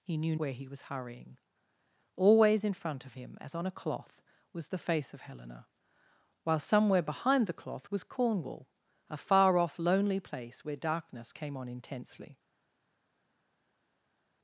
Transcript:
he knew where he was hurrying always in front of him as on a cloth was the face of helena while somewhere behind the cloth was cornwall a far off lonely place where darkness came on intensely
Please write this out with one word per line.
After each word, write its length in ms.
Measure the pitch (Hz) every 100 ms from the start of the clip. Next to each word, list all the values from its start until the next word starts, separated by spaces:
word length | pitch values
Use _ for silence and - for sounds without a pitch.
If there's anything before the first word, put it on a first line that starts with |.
he 140 | - 156
knew 180 | 160 156
where 140 | 147
he 140 | 123 135
was 160 | 135
hurrying 560 | - 139 120 123 123 127 _ _ _ _ _ _ _
always 480 | - 190 220 214 214
in 100 | 208
front 320 | 190 165 135
of 80 | 131
him 240 | 127 120 117
as 120 | 135
on 120 | 170
a 60 | 180
cloth 500 | - 160 123 - _ _ _ _
was 160 | 170 -
the 80 | 180
face 360 | - 160 139
of 80 | 135
helena 460 | 139 123 120 120 117 _ _ _ _ _ _ _
while 160 | - 160
somewhere 420 | - 214 214 185
behind 440 | 151 143 254 277
the 80 | 190
cloth 380 | - - 127 -
was 120 | 202
cornwall 640 | - - 240 208 135 - - _ _ _ _
a 80 | 151
far 400 | - 190 190 180
off 200 | 170 -
lonely 420 | 170 190 202 190
place 440 | - 135 120 -
where 120 | 151
darkness 560 | 143 160 165 - 120 104
came 240 | - 147
on 120 | 139 123
intensely 680 | 123 - 127 - - - 139 _ _ _ _ _ _ _ _ _ _ _ _ _ _ _ _ _ _ _ _